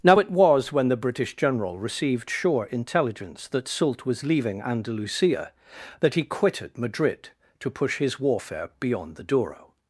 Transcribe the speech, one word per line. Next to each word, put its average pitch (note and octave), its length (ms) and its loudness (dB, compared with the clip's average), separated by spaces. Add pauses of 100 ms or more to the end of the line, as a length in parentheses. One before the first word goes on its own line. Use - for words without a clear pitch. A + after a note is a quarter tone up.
Now F#3 160 10
it G3+ 140 2
was D#3+ 400 6
when C3+ 160 2
the B2+ 80 4
British A#2+ 400 -4
General A2 420 0
received A#2+ 520 -2
sure C#3 360 0
intelligence A#2 800 -4
that B2+ 200 -4
Soult - 380 -2
was B2+ 180 -2
leaving A#2+ 380 0
Andalusia, A2 920 -2 (480)
that D3+ 120 4
he E3 100 0
quitted - 560 -2
Madrid A#2 520 -2 (320)
to - 80 -4
push - 280 -2
his C3+ 220 -2
warfare G2+ 520 -4 (100)
beyond F2+ 340 -4
the - 80 -16
Douro. G#2 520 -2 (140)